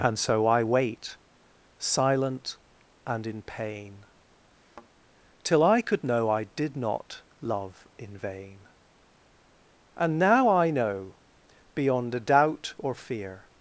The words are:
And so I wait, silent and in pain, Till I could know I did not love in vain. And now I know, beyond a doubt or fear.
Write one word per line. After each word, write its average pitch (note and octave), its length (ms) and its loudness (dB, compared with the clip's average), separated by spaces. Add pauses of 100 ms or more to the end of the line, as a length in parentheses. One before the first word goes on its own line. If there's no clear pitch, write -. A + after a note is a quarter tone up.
And A2+ 140 2
so A2 300 2
I A#2 160 4
wait, A#2+ 540 -2 (600)
silent C3+ 800 -2 (480)
and A2+ 220 -6
in A2 160 -8
pain, G#2 560 -12 (1400)
Till D#3 200 4
I G#3+ 180 4
could - 220 -2
know A#2 240 0
I G#2+ 180 0 (100)
did D3+ 200 -4
not - 460 -6 (180)
love G2 480 -8 (120)
in G2+ 180 -16
vain. G2 440 -12 (1400)
And D#3+ 220 0
now A3+ 300 6
I F3 220 4
know, G2+ 440 -2 (600)
beyond B2+ 400 0
a B2 60 -4
doubt D3 580 2
or C3 160 -4
fear. F#2+ 520 -10 (140)